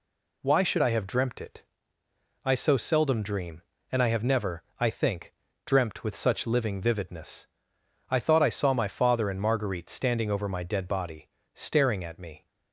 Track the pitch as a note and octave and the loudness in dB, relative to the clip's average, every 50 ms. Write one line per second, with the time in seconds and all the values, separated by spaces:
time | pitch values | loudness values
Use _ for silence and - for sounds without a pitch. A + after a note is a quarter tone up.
0 | _ _ _ _ _ _ _ _ - C3 C#3+ E3+ F#3+ - - E3+ C#3+ B2 A2+ A2+ | _ _ _ _ _ _ _ _ 0 2 2 4 2 2 2 2 2 4 2 0
1 | G2 - - B2 C3 C3 - - E2+ - _ - _ _ _ _ _ _ _ _ | -2 0 0 0 0 0 -2 -8 -12 -12 _ -20 _ _ _ _ _ _ _ _
2 | _ _ _ _ _ _ _ _ _ C3+ C3+ B2+ - - C#3+ B2 - - D#3+ D#3 | _ _ _ _ _ _ _ _ _ 0 0 2 4 4 4 4 2 2 2 2
3 | D#3 C#3 B2 A2 G2+ G#2 G2+ G2 F2+ E2+ D#2+ D#2+ _ _ _ _ _ _ - B2+ | 2 2 0 0 -2 -2 -2 -4 -4 -6 -10 -14 _ _ _ _ _ _ 0 0
4 | B2 A#2 A2+ A2 G#2+ B2+ C3+ A#2+ G#2 F#2+ E2+ E2+ _ _ _ _ A#2+ B2 - - | 2 2 2 0 0 0 0 0 0 -2 -4 -6 _ _ _ _ -2 -2 0 0
5 | - B2+ F#2+ E2 - - _ _ _ _ _ _ _ - C3+ C3+ B2 A2 - - | 0 0 0 -4 -10 -18 _ _ _ _ _ _ _ 2 2 4 2 2 -4 -6
6 | - G#2+ - - - C3 A2+ - - A#2 A#2 B2 A2 G#2+ G2 G2 F#2 A#2 A2+ G#2 | -6 -4 -4 0 0 0 0 0 -2 0 0 0 0 0 -4 0 0 0 0 0
7 | F#2 - F2+ E2 D#2 - - - - _ _ _ _ _ _ _ _ _ _ _ | -4 -6 -8 -10 -8 -8 -8 -8 -10 _ _ _ _ _ _ _ _ _ _ _
8 | _ _ C3 B2+ - - D#3 D#3+ D3+ A#2+ - - - C#3 C3 B2 G#2+ G2 - - | _ _ -2 0 2 2 4 4 4 2 2 2 0 2 2 2 0 -2 0 0
9 | B2 B2 B2 A2+ G#2+ G2+ F#2+ F#2+ G2+ A2 A2+ G#2+ G#2+ G2 F#2+ F2 E2+ - - - | 2 2 2 2 0 -2 -2 0 0 0 0 0 0 -2 -4 -4 -4 -6 -4 -2
10 | - B2+ A#2+ A2+ A2+ G#2 G#2 F#2+ G#2 G2+ F#2+ F2+ F2+ F2 G#2 G2 F#2 F2 G2 F#2+ | 0 0 0 0 0 0 0 0 0 -2 -2 -4 -2 -2 -2 -2 0 -2 -2 -2
11 | F2+ E2 D#2+ D#2 - _ _ _ _ _ _ - - - - D3+ C#3 B2+ G#2+ F#2+ | -2 -6 -8 -14 -16 _ _ _ _ _ _ -4 -4 0 2 2 2 2 0 -2
12 | F2 E2+ E2 - F2 E2 D#2 - _ _ _ _ _ _ | -6 -8 -10 -12 -12 -14 -14 -16 _ _ _ _ _ _